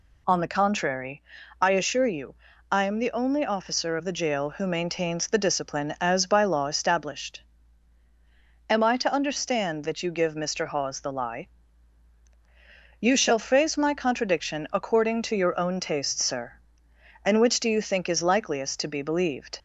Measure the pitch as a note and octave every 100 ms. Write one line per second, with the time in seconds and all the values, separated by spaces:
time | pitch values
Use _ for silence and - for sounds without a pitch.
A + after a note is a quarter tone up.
0 | _ _ - F3+ E3 F#3 G3+ G#3 D3+ C3
1 | C3 C#3 _ - - - F#3+ F#3+ E3+ B3+
2 | C4 D#3 B2+ - - - _ G3 G3 G#3+
3 | A#3+ A#3 B3+ C#4+ A#3+ G3+ - - E3 E3
4 | F3 E3+ E3 C#3+ C#3+ - F#3+ E3+ E3+ -
5 | F3 E3+ - A3 G3 - D3 D3 D3 -
6 | F3 F#3 F#3+ G#3 G#3 D3+ C#3+ D#3 - E3+
7 | D3 C3 - - _ _ _ _ _ _
8 | _ _ _ _ _ _ - A3 A3 B3
9 | D4+ C#4 C#4+ - - B3 F#3 D#3 D3 D#3
10 | F3+ E3 E3 D3+ D3+ - D#3 D3 C3+ C3+
11 | C#3+ C3+ A#2+ A#2 B2 _ _ _ _ _
12 | _ _ _ _ _ _ - - - _
13 | G#3+ C4+ - A3+ - C4 D#4 - D4 C#4
14 | B3+ A#3+ G#3+ E3 - D#3 D#3 E3+ - A3+
15 | A3 A3+ A3+ G#3+ F3+ - F3+ F#3 - D3+
16 | C3+ - - B2+ A#2+ - _ _ _ _
17 | - - G3 G#3+ A#3+ - A#3 G#3+ G#3 F#3+
18 | F3 E3 F3 G3+ G#3+ C#3+ C3+ - D#3 D3
19 | C#3+ E3 F#3 B2 - -